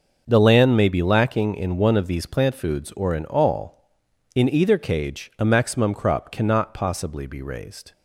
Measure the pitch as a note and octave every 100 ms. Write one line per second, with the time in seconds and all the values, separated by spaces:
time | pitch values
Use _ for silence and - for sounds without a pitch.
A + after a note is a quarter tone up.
0 | _ _ - A2+ A2 A#2 B2+ A2+ G2+ F2+
1 | F2 G#2+ B2 A2+ G#2+ G2 F#2 F2+ A2 A2
2 | F2+ E2+ - - C3+ B2+ E2+ C#2+ C#2+ -
3 | F#2+ D#2+ D#2 C#3+ C#3+ A1 G#1 _ _ _
4 | _ _ _ B2+ B2 D3 F#3+ F#3+ - D#2
5 | D2 C#2 - - A2 A2+ B2 - G#2+ G2+
6 | G#2 C#2+ - - A2 A2 - - F#2+ E2+
7 | E2+ D2 C2+ C#2 C2+ B1 G1+ - - _